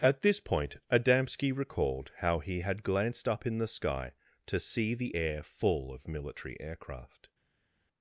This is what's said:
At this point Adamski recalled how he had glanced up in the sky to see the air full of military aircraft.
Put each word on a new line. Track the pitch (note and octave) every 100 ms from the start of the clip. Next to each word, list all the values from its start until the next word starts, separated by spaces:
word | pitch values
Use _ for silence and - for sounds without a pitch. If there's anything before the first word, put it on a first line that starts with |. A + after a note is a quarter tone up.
At | D3+ C#3+
this | G#3 G3+
point | - E2+ D2 - _
Adamski | A#2+ B2 B2+ C3 - C#3
recalled | C3 C3+ - C#2+ C2 C2 -
how | F2 E2
he | D2+ F2+
had | F2 F#2+
glanced | G2 F#2+ A2+ - -
up | G#2
in | A#2+ A2
the | A2
sky | - E2+ C2+ B1+ _ _ _ -
to | F#2
see | - - A2
the | A#2+ B2
air | E2+ D#2+ D2+
full | - - G#2+ D#2 C2
of | C2 -
military | D2+ C#2+ - C2+ A#1
aircraft. | D2+ D#2+ - C2 A#1+ - - _ _ _ _ _ _ _